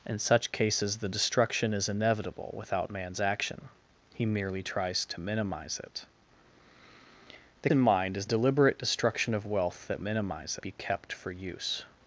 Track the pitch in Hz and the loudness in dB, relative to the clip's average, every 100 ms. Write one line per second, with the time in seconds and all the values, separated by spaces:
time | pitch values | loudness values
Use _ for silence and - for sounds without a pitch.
0 | - 104 - 117 - - 107 - 101 104 | -4 -4 4 4 4 0 0 2 -2 -2
1 | 101 98 - - 113 - 113 101 98 104 | -4 -2 0 2 2 2 0 0 -2 2
2 | 110 110 92 - - 107 107 95 85 98 | 2 2 -2 -8 -10 -10 -4 -2 -2 -6
3 | 92 92 98 104 - - 139 - _ _ | -6 -2 0 0 -4 -6 -16 -20 _ _
4 | _ - 113 104 98 95 92 - 92 92 | _ -4 0 0 -2 -4 -4 -2 -2 -2
5 | - - 90 110 101 78 69 - - - | -6 -6 -4 -2 -2 -4 -8 -10 -10 -14
6 | - _ _ _ _ - - - - - | -16 _ _ _ _ -20 -20 -20 -20 -20
7 | - - - - - _ 175 147 120 95 | -20 -20 -20 -20 -20 _ 4 6 8 6
8 | 95 95 95 113 127 139 135 - - - | 2 -2 0 2 4 6 6 4 -4 2
9 | 120 - - 107 101 101 90 - - 85 | 0 2 -2 -2 0 0 0 -2 -6 -4
10 | 101 110 98 80 73 - 95 - - 95 | -2 -2 -2 -4 -6 -8 -8 -10 -4 -4
11 | - - 92 90 95 - - - - _ | -4 -10 -8 -8 -8 -6 -6 -8 -10 _